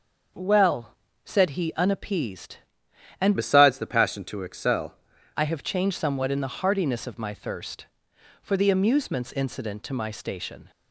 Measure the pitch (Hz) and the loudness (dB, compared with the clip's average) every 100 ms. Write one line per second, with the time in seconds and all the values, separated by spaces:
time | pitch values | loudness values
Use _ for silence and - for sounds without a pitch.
0 | _ _ _ - 185 208 185 135 117 _ | _ _ _ -10 2 4 4 2 -8 _
1 | _ _ - 208 180 139 165 - 185 196 | _ _ -2 2 2 2 -4 0 0 0
2 | - 190 117 92 - - _ _ _ _ | -2 -4 -4 -6 -16 -20 _ _ _ _
3 | - - 196 185 - 143 143 - 113 117 | -20 -2 0 0 4 6 6 4 -2 2
4 | 107 - 95 104 92 - 123 104 76 _ | 2 0 -8 -8 -8 -4 0 0 -4 _
5 | _ _ _ - 151 160 - 185 190 - | _ _ _ -4 -2 -2 -4 -2 -2 0
6 | 151 135 135 139 135 - 190 196 156 120 | -2 0 0 -2 -2 -2 0 0 0 -2
7 | 123 110 110 104 117 92 - - - _ | -6 -6 -8 -6 -6 -6 -8 -14 -18 _
8 | _ _ - _ - 190 196 190 202 285 | _ _ -20 _ -4 2 4 4 2 2
9 | - 135 123 139 135 - 110 101 - 131 | 0 -6 -4 -4 -4 -4 -8 -8 -6 -4
10 | 110 107 - 92 - - 87 _ _ | -4 -6 -8 -6 -10 -14 -20 _ _